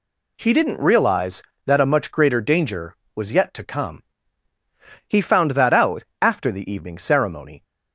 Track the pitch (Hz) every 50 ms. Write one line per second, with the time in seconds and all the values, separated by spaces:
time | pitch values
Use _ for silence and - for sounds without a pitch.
0 | _ _ _ _ _ _ _ _ - 226 240 302 320 285 170 - - 170 226 220
1 | 143 107 92 92 92 95 - - - _ _ _ _ 131 139 143 135 135 147 151
2 | - - - - 151 143 123 120 107 147 156 175 160 123 107 87 82 82 _ _
3 | _ _ _ 110 107 101 120 175 202 - _ - 98 - - 143 131 87 80 78
4 | _ _ _ _ _ _ _ _ _ _ _ _ _ _ _ _ _ - - _
5 | _ _ - 208 185 - 214 185 165 151 127 135 131 120 - 220 220 104 87 78
6 | - _ _ _ - 226 214 - - 127 98 98 98 - 104 90 78 90 85 87
7 | - - 147 143 117 95 82 73 69 73 76 71 _ _ _ _ _ _